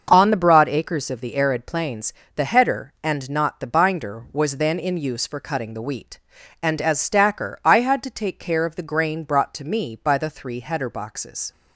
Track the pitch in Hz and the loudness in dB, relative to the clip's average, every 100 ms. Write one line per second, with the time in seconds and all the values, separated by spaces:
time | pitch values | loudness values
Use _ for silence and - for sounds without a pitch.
0 | - 185 202 208 175 160 143 147 - 160 | 6 6 6 4 6 6 6 0 -2 -4
1 | - 123 123 139 139 123 - 165 160 110 | -4 -6 -4 0 0 0 -4 -4 -4 -6
2 | - - _ - 131 240 208 110 120 _ | -10 -12 _ -6 2 4 4 0 -6 _
3 | 156 147 131 147 147 _ 123 156 190 180 | -4 -4 -2 0 0 _ 0 2 2 0
4 | 110 110 117 143 151 139 151 170 180 180 | -6 -10 -8 -2 -2 0 -2 0 -4 -4
5 | 139 117 - 143 - 135 110 113 123 123 | -4 -4 -6 -8 -6 -6 -6 -6 -6 -6
6 | - - _ _ - _ 165 156 160 151 | -10 -20 _ _ -20 _ -4 0 0 0
7 | - 202 208 - 101 - 160 208 247 269 | 0 2 2 0 -8 -2 4 4 4 -2
8 | 254 - 208 - - 160 165 160 160 156 | -4 -6 -6 -6 -2 -2 -2 -4 -4 -2
9 | 160 160 151 143 - - 135 220 143 110 | -2 -4 0 0 0 -6 -6 -4 -4 -4
10 | 151 139 151 - 131 120 123 165 127 110 | 0 0 -2 -6 -8 -8 -6 -4 -4 -6
11 | 107 - - - - _ _ | -10 -10 -10 -10 -12 _ _